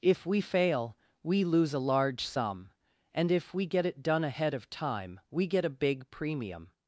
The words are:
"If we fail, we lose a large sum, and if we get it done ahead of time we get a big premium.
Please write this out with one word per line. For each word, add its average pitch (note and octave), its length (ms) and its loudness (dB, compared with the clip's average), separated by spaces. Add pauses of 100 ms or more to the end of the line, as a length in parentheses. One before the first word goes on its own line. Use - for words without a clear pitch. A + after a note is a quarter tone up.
"If - 240 2
we G3+ 160 2
fail, D#3 540 0 (280)
we G3 200 2
lose E3 300 4
a C#3+ 60 0
large C3+ 460 0
sum, G2 460 -4 (420)
and E3 180 0
if F3+ 220 0
we F#3+ 140 -2
get F3 180 0
it D#3+ 180 -4
done D#3+ 200 2
ahead C#3+ 320 -2
of A#2 140 -8
time G2 500 -6 (120)
we F3+ 160 0
get E3+ 180 0
a E3 40 0
big C3+ 420 -2
premium. G#2 600 -6 (160)